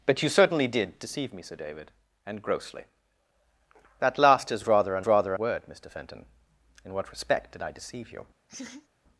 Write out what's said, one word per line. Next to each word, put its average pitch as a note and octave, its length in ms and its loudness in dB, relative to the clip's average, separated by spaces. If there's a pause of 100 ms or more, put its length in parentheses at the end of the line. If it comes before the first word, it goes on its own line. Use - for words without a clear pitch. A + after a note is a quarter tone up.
But C3+ 180 2
you D3+ 60 2
certainly E3 380 4
did A2+ 320 -2
deceive - 340 -10
me, F#2 100 -14
Sir - 120 -16
David, D#2 360 -12 (340)
and G#2 160 -10
grossly." - 440 -6 (1120)
"That C3 180 0
last C#3 340 6
is A2 140 -6
rather G2+ 300 4
an F#2+ 100 -6
rather G2+ 320 4
word, G#2 320 -4
Mister D2+ 220 -20
Fenton. - 380 -16 (580)
In F#2+ 80 -14
what F#2+ 180 -6
respect - 400 -4
did F2+ 120 -14
I D#2 100 -10
deceive - 400 -16
you?" - 120 -14 (960)